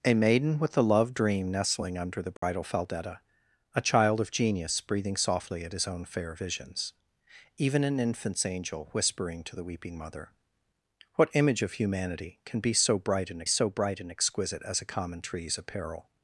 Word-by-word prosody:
A 120 -2 +6
maiden 120 +8 +5
with 155 0 0
the 140 - +4
love, 110 +1 +5
dream 100 -6 +1
nestling 95 -1 0
under 90 +1 -5
the 95 - -7
bridal 90 0 -3
faldetta, - - -5 0.6
a - - +3
child 110 0 +5
of 110 -5 -2
genius 100 -9 +1
breathing 100 -1 -3
softly 90 -2 0
at 85 - -10
his - - 0
own 90 -2 -7
fair 85 -4 -7
visions, 90 +2 -5 0.7
even 140 +1 +3
an 140 -1 +1
infant's 115 -5 0
angel 90 -5 -6
whispering 85 -2 0
to - - -11
the 90 - -8
weeping 85 0 -11
mother, 80 -1 -12 0.9
what 160 -1 +7
image 145 -6 +4
of - - -2
humanity 95 -7 -3
can 115 - -4
be 115 +1 +1
so 110 - +6
bright 95 0 -1
and 85 -1 -10
so - - +4
bright 100 0 -2
and 85 -1 -11
exquisite - - 0
as - - -1
a - - -14
common 85 -1 -6
tree's 85 -4 -3
apparel? - - -9
95 Hz, 180 wpm, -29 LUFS, 90-115 Hz, 0.9 s, what